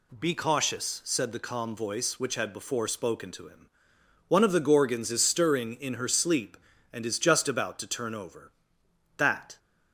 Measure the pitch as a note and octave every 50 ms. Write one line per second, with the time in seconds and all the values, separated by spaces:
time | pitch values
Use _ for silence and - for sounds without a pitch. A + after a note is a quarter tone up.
0 | _ _ B2+ G#2+ - E3+ E3+ - - D#3 D3+ C#3 - - A2+ F2 - - - -
1 | - - - - C3+ A#2 G#2+ A2+ - - B2 A#2+ A#2 A2+ A2 G#2 A2+ G2+ G2+ A#2
2 | B2 - - - C3 B2 - B2 A2+ G#2 F#2+ G#2 - - C3+ A#2+ A2 G#2 - -
3 | - A#2+ A2+ - - F#2 - - F2 E2 E2+ - - _ _ _ _ _ _ _
4 | _ _ _ _ _ _ D#3+ F#3+ A3+ G#3 F3 F3 C#3 C#3 D3+ D3 C#3+ A#2 B2 A#2
5 | A2+ G2+ A#2+ A2+ - - - - E3+ D#3+ C#3+ B2+ A#2 A2+ A#2 B2 C#3+ C3+ A#2+ A2
6 | B2+ A2+ - - - E3+ E3+ C3 G2+ F#2 - _ _ _ _ _ _ _ - A#2+
7 | A#2 A#2+ A2+ - - E3 D#3+ D3+ - D3 B2 A#2+ G#2+ F2+ F2 - A2+ - - -
8 | A#2+ A2+ A2 G#2+ F#2+ E2 - D#2+ D2+ - _ _ _ _ _ _ _ _ _ _
9 | _ _ _ - D3+ C3 G#2+ - - - - _ _ _ _ _ _ _